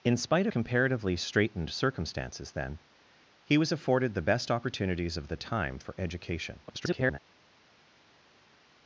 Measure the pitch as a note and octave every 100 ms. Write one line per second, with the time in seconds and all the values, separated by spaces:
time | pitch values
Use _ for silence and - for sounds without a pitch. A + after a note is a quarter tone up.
0 | A#2+ A#2+ - D#3+ G#3 A#2+ A2+ B2 C3 B2+
1 | G2+ F2 - G#2+ G#2+ F#2 D2+ - C3+ -
2 | D#2+ - B1+ - C#2 D#2 C2+ D2+ _ _
3 | _ _ _ _ - D3 D#3 D#3 - B2+
4 | B2+ G2+ E2 A#2 - A#2 - - F#2+ E2+
5 | F2 E2 C#2+ D#2 - A2+ C#2+ C2+ - -
6 | F2+ F2 - E2+ - - - - E3+ -
7 | C3 D2 _ _ _ _ _ _ _ _
8 | _ _ _ _ _ _ _ _